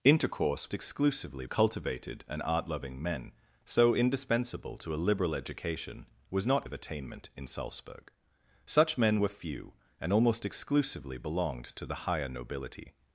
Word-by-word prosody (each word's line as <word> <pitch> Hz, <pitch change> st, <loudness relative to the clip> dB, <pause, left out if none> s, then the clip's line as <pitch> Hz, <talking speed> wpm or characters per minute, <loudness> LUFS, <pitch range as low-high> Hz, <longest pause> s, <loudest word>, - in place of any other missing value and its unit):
Intercourse 150 Hz, +4 st, +4 dB
exclusively 135 Hz, -, +2 dB
cultivated 65 Hz, -, -1 dB
and -, -, -5 dB
art 80 Hz, +1 st, -1 dB
loving 70 Hz, -3 st, -6 dB
men, 85 Hz, 0 st, -4 dB, 0.3 s
so 120 Hz, 0 st, +5 dB
indispensable 125 Hz, -1 st, +1 dB
to 80 Hz, -2 st, -6 dB
a 80 Hz, -, -3 dB
liberal 90 Hz, -4 st, +2 dB
education, 80 Hz, -1 st, -6 dB, 0.2 s
was 95 Hz, +3 st, -1 dB
not 135 Hz, +1 st, +2 dB
of -, -, -13 dB
attainment 70 Hz, -4 st, -8 dB
in 65 Hz, -1 st, -9 dB
Salzburg. -, -, -5 dB, 0.6 s
Such 155 Hz, 0 st, +6 dB
men 110 Hz, -3 st, +4 dB
were 100 Hz, -1 st, +3 dB
few, 85 Hz, -7 st, -9 dB, 0.3 s
and 90 Hz, +4 st, -2 dB
almost 115 Hz, 0 st, +4 dB
exclusively 135 Hz, -, +2 dB
belonged 75 Hz, -3 st, -4 dB
to -, -, -8 dB
the -, -, -7 dB
higher 75 Hz, -6 st, 0 dB
nobility. 65 Hz, +2 st, -8 dB
90 Hz, 140 wpm, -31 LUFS, 75-120 Hz, 0.6 s, Such